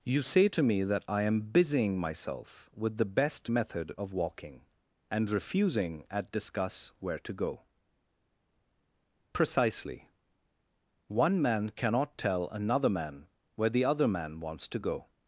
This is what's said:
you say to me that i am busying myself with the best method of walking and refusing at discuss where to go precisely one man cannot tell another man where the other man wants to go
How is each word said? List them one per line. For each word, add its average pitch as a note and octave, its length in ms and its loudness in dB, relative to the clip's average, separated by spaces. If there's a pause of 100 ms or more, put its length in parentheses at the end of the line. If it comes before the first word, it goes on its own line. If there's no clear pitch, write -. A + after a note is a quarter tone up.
you C3 200 -2
say F#3 280 4
to E3+ 140 2
me G2+ 220 4
that G2+ 240 0
i G#2 140 0
am G#2+ 180 2
busying A2+ 580 2
myself D2+ 720 -6
with A2 260 -4
the A2+ 60 2
best B2 460 -2
method A2 480 -2
of G2 160 -8
walking D#2+ 500 -6 (500)
and G#2+ 180 0
refusing G#2 800 0
at G2 220 -6
discuss - 680 -4
where F2 200 -4
to - 120 -10
go F#2 300 -4 (1700)
precisely A#2 760 0 (1000)
one D#3 320 4
man A2 300 2
cannot B2 480 0
tell F#2 320 0
another A#2 400 0
man D2+ 380 -4 (260)
where A2 160 0
the B2 160 2
other D3 220 2
man E2 320 -2
wants D#2+ 300 -8
to A2+ 100 -4
go E2 260 -4 (220)